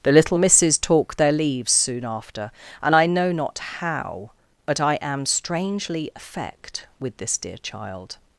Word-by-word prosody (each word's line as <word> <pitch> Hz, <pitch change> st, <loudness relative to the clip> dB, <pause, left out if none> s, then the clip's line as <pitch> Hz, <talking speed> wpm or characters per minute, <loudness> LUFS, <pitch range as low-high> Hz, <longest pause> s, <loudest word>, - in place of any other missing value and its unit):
The 140 Hz, -, +3 dB
little 155 Hz, +4 st, +5 dB
misses 170 Hz, -3 st, +6 dB
talk 160 Hz, -3 st, +1 dB
their 150 Hz, -2 st, +2 dB
leaves 145 Hz, -5 st, -1 dB
soon 125 Hz, -1 st, +3 dB
after: 110 Hz, -1 st, -10 dB, 0.3 s
and 150 Hz, +3 st, +3 dB
I 160 Hz, +1 st, +6 dB
know 180 Hz, +1 st, 0 dB
not 165 Hz, -4 st, -5 dB
how, -, -, -8 dB, 0.4 s
but 145 Hz, 0 st, -2 dB
I 150 Hz, +1 st, +1 dB
am 140 Hz, -1 st, -6 dB
strangely 175 Hz, +1 st, -3 dB
affect -, -, -12 dB
with -, -, -10 dB
this -, -, -2 dB
dear -, -, -12 dB
child. 95 Hz, -4 st, -12 dB
150 Hz, 155 wpm, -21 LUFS, 130-170 Hz, 0.4 s, misses